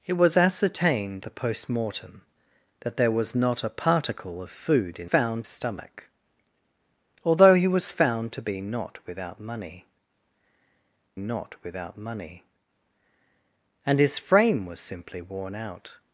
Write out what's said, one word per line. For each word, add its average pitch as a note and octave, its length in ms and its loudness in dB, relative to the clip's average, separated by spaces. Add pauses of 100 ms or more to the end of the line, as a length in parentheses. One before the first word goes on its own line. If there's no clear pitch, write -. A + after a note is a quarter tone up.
It F3+ 80 -4
was F3 220 6
ascertained E3+ 880 2
the G#2+ 60 -10
post - 400 -4
mortem A2+ 520 -6 (600)
that - 160 -6
there A#2 140 4
was A2 220 0
not B2 300 0
a A2+ 60 -4
particle F#2+ 720 -2
of F2+ 80 -12
food G2+ 500 0
in F2 100 -12
found A2+ 420 0
stomach, - 600 -10 (1160)
although F#3 300 8
he F3+ 120 4
was F#3 240 0
found A#2 420 0
to - 80 -8
be G2 200 -4
not G2+ 460 -6
without F2+ 340 -10
money G2+ 460 -12 (1300)
not G2+ 460 -8
without F2 340 -10
money. G2+ 460 -12 (1400)
And C#3+ 140 2
his C#3+ 200 2
frame G3 480 2
was F2 140 -10
simply F2+ 420 -10
worn F#2+ 320 -10
out. G#2 420 -12 (180)